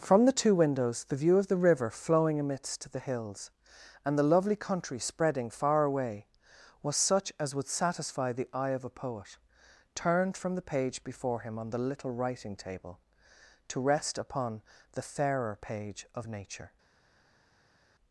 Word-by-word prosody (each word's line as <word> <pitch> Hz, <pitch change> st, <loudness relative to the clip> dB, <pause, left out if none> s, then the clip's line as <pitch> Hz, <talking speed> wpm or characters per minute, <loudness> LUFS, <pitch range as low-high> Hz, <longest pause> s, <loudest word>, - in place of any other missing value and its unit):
From 195 Hz, +5 st, +8 dB
the 265 Hz, -, +7 dB
two 220 Hz, -5 st, +5 dB
windows, 130 Hz, -8 st, +3 dB
the 145 Hz, -2 st, -4 dB
view 175 Hz, +4 st, +7 dB
of 200 Hz, -, +4 dB
the 190 Hz, -2 st, +1 dB
river 160 Hz, -11 st, +5 dB
flowing 160 Hz, -2 st, +3 dB
amidst 140 Hz, -2 st, -4 dB
the 135 Hz, -, -6 dB
hills, 120 Hz, -6 st, -7 dB, 0.5 s
and 140 Hz, +1 st, 0 dB
the 145 Hz, +1 st, +5 dB
lovely 190 Hz, +4 st, +5 dB
country 175 Hz, -9 st, -4 dB
spreading 130 Hz, 0 st, 0 dB
far 150 Hz, +6 st, +3 dB
away, 130 Hz, -7 st, -2 dB, 0.6 s
was 145 Hz, 0 st, -1 dB
such 195 Hz, 0 st, +4 dB
as 145 Hz, -2 st, -3 dB
would 140 Hz, -1 st, -4 dB
satisfy 160 Hz, -8 st, -1 dB
the 125 Hz, +1 st, -5 dB
eye 135 Hz, +1 st, -2 dB
of 130 Hz, -1 st, -3 dB
a 125 Hz, -, -8 dB
poet, 120 Hz, -7 st, -10 dB, 0.6 s
turned 180 Hz, +2 st, +2 dB
from 185 Hz, 0 st, -4 dB
the 180 Hz, -, -7 dB
page 130 Hz, -4 st, -2 dB
before 125 Hz, -2 st, -4 dB
him 115 Hz, -1 st, -9 dB
on 110 Hz, 0 st, -8 dB
the 120 Hz, +2 st, -2 dB
little 135 Hz, -1 st, -5 dB
writing 125 Hz, -4 st, -5 dB
table, 90 Hz, -2 st, -12 dB, 0.7 s
to -, -, -5 dB
rest 145 Hz, +4 st, +1 dB
upon 115 Hz, -6 st, -5 dB, 0.3 s
the -, -, -6 dB
fairer 135 Hz, -7 st, -1 dB
page 105 Hz, -4 st, -9 dB
of 120 Hz, -2 st, -8 dB
nature. 105 Hz, -4 st, -11 dB
135 Hz, 160 wpm, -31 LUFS, 120-160 Hz, 0.7 s, From